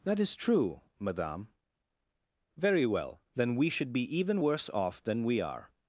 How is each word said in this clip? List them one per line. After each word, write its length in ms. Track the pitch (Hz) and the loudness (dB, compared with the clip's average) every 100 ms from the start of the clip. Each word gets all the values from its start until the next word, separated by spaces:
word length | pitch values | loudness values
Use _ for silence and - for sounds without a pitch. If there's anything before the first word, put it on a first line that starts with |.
"That 160 | 190 208 | -2 0
is 140 | 202 | 0
true, 480 | - - 214 101 71 _ _ | 0 2 4 2 -2 _ _
madame." 520 | 101 87 80 80 107 _ _ _ _ _ _ _ _ _ _ - | -4 -2 -4 -6 -12 _ _ _ _ _ _ _ _ _ _ -2
"Very 300 | 196 185 123 | 2 4 2
well, 320 | 95 69 - _ | 0 -2 -10 _
then 200 | - 120 | -2 0
we 140 | 120 160 | 2 0
should 240 | - 135 | 0 -2
be 80 | 123 123 165 | -2 -2 -2
even 240 | 190 208 | 0 0
worse 300 | 147 151 - | 0 0 -4
off 340 | 104 92 - | -2 -2 -4
than 220 | - 110 117 | -4 -2 0
we 160 | 117 | 0
are." 300 | 80 62 - _ | -2 -6 -14 _